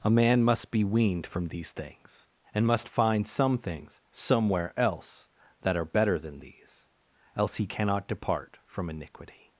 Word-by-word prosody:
A 105 - +2
man 115 +2 +6
must 120 0 +2
be 110 -2 +2
weaned 100 -5 +1
from 85 0 -4
these 85 0 -8
things, - - -14 0.3
and 105 +2 +2
must 120 -1 +2
find 110 -3 +2
some 130 +3 +2
things 85 -11 -9
somewhere 95 -6 +1
else - - -2 0.3
that 95 -2 +1
are 85 -1 -1
better 105 +2 +2
than 75 -3 -12
these, - - -21 0.5
else - - 0
he - - -1
cannot 100 -1 -1
depart - - -4
from 85 -3 -7
iniquity. 80 -2 -15
105 Hz, 165 wpm, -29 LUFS, 85-115 Hz, 0.5 s, man